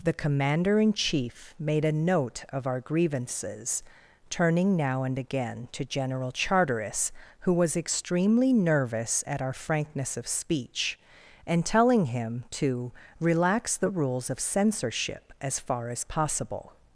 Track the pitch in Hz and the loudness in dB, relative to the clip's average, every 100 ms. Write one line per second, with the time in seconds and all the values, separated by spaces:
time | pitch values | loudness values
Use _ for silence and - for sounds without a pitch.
0 | 165 151 151 143 139 156 180 214 220 202 | -2 -2 0 0 2 2 2 4 4 2
1 | - 156 120 - - - 151 151 156 156 | 0 0 -2 -8 -20 -8 -2 2 2 2
2 | 165 185 123 - - 135 127 127 - 156 | 2 2 0 -6 -8 -6 -4 -4 -2 0
3 | 170 139 123 - 92 107 117 - - - | 2 0 -4 -6 -8 -8 -6 -6 -6 -20
4 | - _ - - 170 170 190 180 139 131 | -20 _ -12 2 4 4 4 2 2 0
5 | 131 131 123 135 117 110 117 - 131 143 | -2 -4 -2 -4 -4 -8 -12 -8 -6 -4
6 | 131 131 127 - - 190 160 117 104 - | -2 -2 -4 -4 2 4 4 0 -2 -4
7 | - - - - - 175 170 175 - - | -4 -6 -20 -4 0 2 2 0 -2 -6
8 | - 180 196 226 262 240 170 151 123 113 | 0 2 4 4 4 4 4 4 2 -2
9 | 113 - - 139 131 - - 156 151 143 | -2 -4 -2 -4 -4 -4 -2 -2 -2 -6
10 | 131 - - - - 160 120 - - - | -6 -6 -4 -6 -2 -2 -2 -4 -4 -6
11 | _ - - - - 170 170 220 240 240 | _ -20 -20 -16 -2 0 2 4 6 4
12 | 143 123 113 123 - - 143 123 123 - | 2 -2 -4 -6 -10 -2 -2 -2 -6 -12
13 | - - 165 165 175 214 - - 185 185 | -20 -2 2 4 2 2 -2 -2 0 0
14 | 135 127 127 131 - 196 214 208 123 - | 0 -2 -4 -4 -2 2 2 2 -4 -4
15 | - - _ - 139 - - 123 117 123 | -6 -8 _ -8 -6 -4 -2 -4 -4 -6
16 | - 160 151 - 123 98 - - _ | -4 -2 0 -2 -4 -8 -10 -20 _